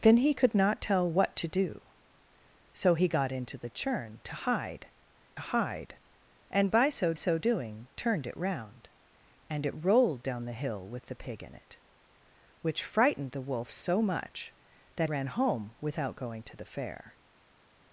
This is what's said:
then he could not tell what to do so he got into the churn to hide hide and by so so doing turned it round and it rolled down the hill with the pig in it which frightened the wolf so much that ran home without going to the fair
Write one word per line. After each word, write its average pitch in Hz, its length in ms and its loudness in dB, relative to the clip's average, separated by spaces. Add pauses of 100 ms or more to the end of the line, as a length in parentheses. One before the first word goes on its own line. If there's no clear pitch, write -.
then 220 160 10
he 277 160 4
could 240 240 2
not 196 260 4
tell 180 280 2
what 175 280 2
to 165 100 -2
do 185 340 -2 (880)
so 175 220 4
he 165 140 4
got 139 240 2
into 127 260 -6
the 123 120 -8
churn 120 540 -4
to - 100 -8
hide 139 540 -4 (520)
hide 139 560 -4 (560)
and 196 180 4
by 240 200 4
so 170 240 0
so 165 240 0
doing 127 500 -2 (100)
turned 180 300 0
it - 100 -8
round 147 520 -6 (600)
and 147 160 -2
it 151 200 -4
rolled 190 360 4
down 123 240 -4
the 120 80 -6
hill 113 340 -4
with 120 200 -10
the 127 80 -8
pig - 280 -10
in - 120 -16
it - 240 -18 (800)
which 160 220 -2
frightened 214 480 2
the 135 100 -6
wolf 127 300 -4
so 185 300 0
much - 520 -4 (420)
that 160 160 0
ran 143 240 -2
home 127 520 0
without 143 360 -2
going 113 260 -8
to - 140 -12
the 104 80 -12
fair - 500 -8 (800)